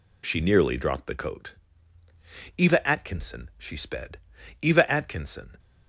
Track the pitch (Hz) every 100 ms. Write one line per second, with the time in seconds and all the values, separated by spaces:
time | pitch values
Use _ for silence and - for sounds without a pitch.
0 | _ _ - 82 85 101 71 64 73 65
1 | - - - - - - _ _ _ _
2 | - _ - - - - 175 170 139 151
3 | - 80 - 60 60 - - 76 - 62
4 | - - _ - - - 151 165 - 143
5 | - - 71 - 50 - _ _